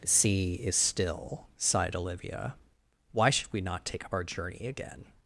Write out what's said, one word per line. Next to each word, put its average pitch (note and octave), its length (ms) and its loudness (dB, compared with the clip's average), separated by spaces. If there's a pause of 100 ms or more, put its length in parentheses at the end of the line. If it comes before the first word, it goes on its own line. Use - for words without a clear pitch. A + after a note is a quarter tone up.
'The - 60 -4
sea F#2+ 460 4
is G2+ 220 -2
still,' - 720 0 (100)
sighed F2+ 360 2
Olivia. F2+ 600 -6 (560)
'Why A2+ 160 6
should - 240 2
we G#2 80 0
not F2+ 240 -4
take - 220 -6
up - 100 -6
our F#2 100 -2
journey F2 440 -8
again?' D2 400 -10 (180)